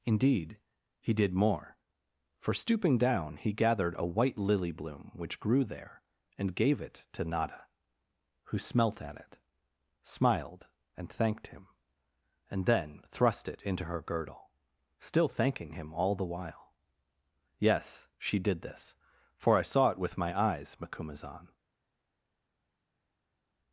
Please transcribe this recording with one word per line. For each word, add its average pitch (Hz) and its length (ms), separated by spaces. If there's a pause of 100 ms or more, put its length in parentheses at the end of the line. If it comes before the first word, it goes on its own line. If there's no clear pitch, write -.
Indeed, 107 560 (400)
he - 140
did 101 200
more, 95 440 (640)
for - 140
stooping 208 440
down 98 400
he 104 160
gathered 104 440
a 85 80
white 107 320
lily 98 340
bloom 78 440
which 85 240
grew 127 240
there 85 380 (360)
and 95 180
gave 123 260
it - 320
to 95 100
Nada, 82 440 (760)
who - 120
smelt - 420
at 71 180
it, - 200 (640)
smiled 92 680 (300)
and 90 140
thanked 110 360
him, 107 200 (840)
and 95 160
then 80 440
thrust - 380
it - 140
into 92 240
her 82 160
girdle, - 500 (480)
still - 280
thanking 131 460
him 78 200
all 92 220
the 95 100
while. 87 480 (840)
Yes, - 480 (100)
she - 220
did 92 220
this - 340 (420)
for 110 200
I 90 60
saw 131 260
it 95 80
with 92 220
my 87 200
eyes, 87 400
Macumazahn." 78 720 (2250)